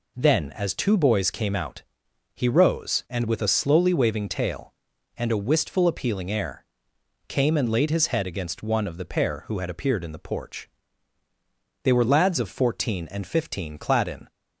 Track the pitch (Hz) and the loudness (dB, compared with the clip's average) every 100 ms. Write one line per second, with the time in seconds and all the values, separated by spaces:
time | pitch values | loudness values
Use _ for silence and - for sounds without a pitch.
0 | _ - 143 113 73 - 101 - - 208 | _ 0 2 2 0 -4 -4 -2 2 4
1 | 147 107 92 - 104 98 73 - _ _ | 4 4 0 -2 -2 -2 -4 -10 _ _
2 | _ _ _ - 123 135 160 76 - - | _ _ _ -2 2 4 4 2 -4 -6
3 | _ 123 113 110 104 - 135 156 180 170 | _ -4 0 0 0 0 2 4 4 2
4 | 117 104 101 - 110 69 - _ _ _ | 2 0 -4 -2 -4 -4 -12 _ _ _
5 | _ - 120 107 104 156 - - 175 160 | _ -6 -2 0 0 0 0 2 2 2
6 | 123 98 90 107 80 - _ _ _ _ | -4 -2 -2 -2 -4 -8 _ _ _ _
7 | _ _ _ - 143 160 117 113 151 160 | _ _ _ 0 2 2 2 2 2 0
8 | - 113 92 90 90 - 110 110 101 85 | 0 0 -2 -4 -6 -6 -2 0 0 -6
9 | 90 - 110 73 - 101 90 85 139 104 | -4 -2 -2 -2 -4 -4 -4 -4 0 0
10 | 82 78 - 92 62 - - _ _ _ | -2 -10 -6 -6 -6 -14 -16 _ _ _
11 | _ _ _ _ _ _ _ _ 131 123 | _ _ _ _ _ _ _ _ 2 2
12 | 117 147 190 160 107 - 123 - - 95 | 4 4 2 0 -6 0 0 0 -4 -4
13 | 82 101 95 165 - - 78 76 - 127 | -4 -8 -2 -2 -2 -8 -8 -8 0 0
14 | 92 71 - _ _ _ | 0 -6 -14 _ _ _